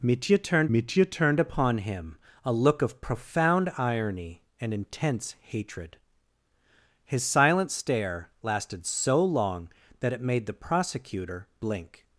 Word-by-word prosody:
Mitya 125 +12 +4
turned 160 -6 +2
mitya 115 +12 +3
turned 150 -1 +3
upon 130 -7 +1
him 95 -6 -8 0.3
a 125 - 0
look 145 +6 +4
of - - -1
profound 165 +9 +1
irony 100 -9 -3 0.2
and 115 -2 -4
intense 110 +5 -4
hatred. 105 -6 -9 1.1
His 130 -2 -2
silent 150 +9 +5
stare 95 - -2
lasted 105 -4 -4
so 135 - +3
long 100 - -1 0.3
that 125 -1 -1
it 125 -1 -6
made 125 -3 -1
the - - -6
prosecutor 105 - -4
blink. 105 -7 -7
120 Hz, 130 wpm, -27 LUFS, 100-150 Hz, 1.1 s, silent